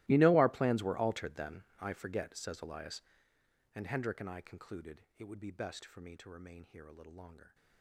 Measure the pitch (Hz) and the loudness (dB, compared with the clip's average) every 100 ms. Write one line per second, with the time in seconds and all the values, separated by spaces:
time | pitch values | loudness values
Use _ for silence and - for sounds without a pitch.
0 | - 139 160 170 131 - 127 113 95 92 | 6 8 10 10 8 6 2 4 2 2
1 | 113 107 78 76 76 85 - _ 98 98 | 2 0 -6 -6 -8 -10 -18 _ -8 -6
2 | 98 101 - - - 82 82 76 78 - | -4 -4 -4 -8 -8 -8 -8 -10 -10 -12
3 | _ _ _ _ _ _ _ 110 95 135 | _ _ _ _ _ _ _ -10 -4 -2
4 | 117 101 98 90 - 90 - 92 80 73 | -2 -4 -8 -10 -12 -18 -12 -12 -12 -16
5 | _ _ 104 107 101 90 101 - - - | _ _ -14 -10 -12 -8 -8 -8 -16 -16
6 | 87 85 95 85 90 85 85 85 76 80 | -16 -16 -16 -16 -16 -16 -18 -18 -18 -18
7 | 80 87 87 80 - _ _ _ | -18 -16 -18 -20 -20 _ _ _